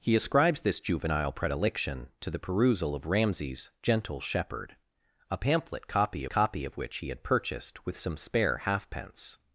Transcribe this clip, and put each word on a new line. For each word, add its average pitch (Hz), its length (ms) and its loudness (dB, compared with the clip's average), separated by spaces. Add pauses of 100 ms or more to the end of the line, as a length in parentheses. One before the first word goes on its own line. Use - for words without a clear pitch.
He 113 120 4
ascribes 147 460 4
this - 180 2
juvenile 76 520 0
predilection 71 760 -2 (120)
to 87 100 -4
the 80 80 -4
perusal 92 560 2
of 67 100 -8
Ramsay's 90 640 0 (140)
"Gentle 110 360 0
Shepherd," - 560 -4 (540)
a 95 80 -2
pamphlet - 480 -2
copy 95 420 0
copy 98 380 0
of 67 140 -8
which 64 180 -6
he - 120 -6
had 65 140 -8
purchased - 640 -2
with 92 100 -4
some 82 220 -2
spare 90 400 0
halfpence. - 800 -4 (180)